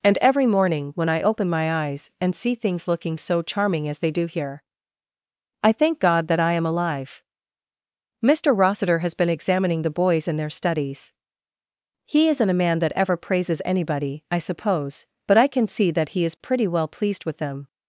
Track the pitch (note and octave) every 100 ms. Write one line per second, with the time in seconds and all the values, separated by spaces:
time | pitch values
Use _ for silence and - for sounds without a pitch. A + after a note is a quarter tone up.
0 | G3+ G3+ C4 C#4 B3+ G3 F#3+ D3+ C#3+ D#3+
1 | E3 D#3+ - A3 F#3 D#3+ D#3+ D#3+ D3+ C#3+
2 | - _ F3+ F3 A#3+ A#3+ G3+ F3 - E3+
3 | E3+ D#3+ - E3+ E3+ G#3 G3+ E3 D3+ D3
4 | E3 D#3 E3+ E3+ C#3 C#3 _ _ _ _
5 | _ _ _ _ _ _ A3 A3 D#4 D#4+
6 | F3+ E3 D#3+ E3 E3 E3+ E3 E3+ F3 C#3
7 | C3 - _ _ _ _ _ _ _ _
8 | _ _ A3+ D#4 D#4 G#3 F#3+ G#3 F3+ E3+
9 | E3+ - E3+ E3 - F#3 F#3+ E3 D#3+ D#3
10 | F3+ E3 E3 D#3 D3+ - F3 D#3 C#3 C#3
11 | - _ _ _ _ _ _ _ _ _
12 | _ D4 D#4+ D4+ G3+ F3+ F3 E3 D#3+ -
13 | F#3+ F3 - F3+ F3 D#3 - F#3 D#3+ D3
14 | C#3 D3 _ F3 - E3+ A3 E3+ C#3+ -
15 | - _ - G#3 C#4 C4 A3 - F#3+ D#3+
16 | D#3 F#3 E3 - - B3+ G3+ E3+ D#3 -
17 | G#3 G3 - D3 D3 C#3 C#3 _